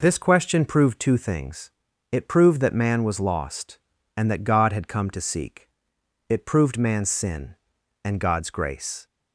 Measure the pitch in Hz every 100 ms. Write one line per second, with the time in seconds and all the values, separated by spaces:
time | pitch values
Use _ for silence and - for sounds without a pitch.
0 | 180 - - 180 - 170 151 151 139 113
1 | - 123 - 82 67 78 - _ _ _
2 | _ 123 - 170 175 147 131 113 117 117
3 | 110 101 98 85 69 - - - _ _
4 | _ - 110 98 101 107 110 104 87 110
5 | 98 98 - 82 69 - _ _ _ _
6 | _ _ _ 113 - 151 147 120 117 107
7 | 101 - 101 78 67 - _ _ _ _
8 | 101 101 92 82 82 - 76 67 - -
9 | - _ _